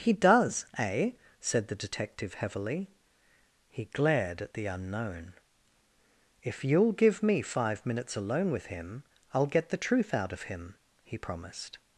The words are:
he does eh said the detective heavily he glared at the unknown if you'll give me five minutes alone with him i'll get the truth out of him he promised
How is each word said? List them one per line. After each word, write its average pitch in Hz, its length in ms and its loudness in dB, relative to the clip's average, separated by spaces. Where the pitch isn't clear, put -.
he 233 120 4
does 190 520 6
eh 123 320 0
said 110 280 0
the 107 80 -6
detective - 580 -6
heavily 113 560 -4
he 113 160 -8
glared 113 560 0
at - 140 -10
the 110 100 -4
unknown 92 680 -6
if - 220 -6
you'll 180 300 4
give 214 280 4
me 208 220 2
five 110 420 -2
minutes 120 300 -4
alone 120 340 0
with 123 160 -2
him 90 380 -10
i'll 135 140 2
get 160 240 0
the - 140 -4
truth 247 320 2
out 95 180 -2
of - 160 -10
him 87 260 -10
he - 160 -10
promised - 640 -10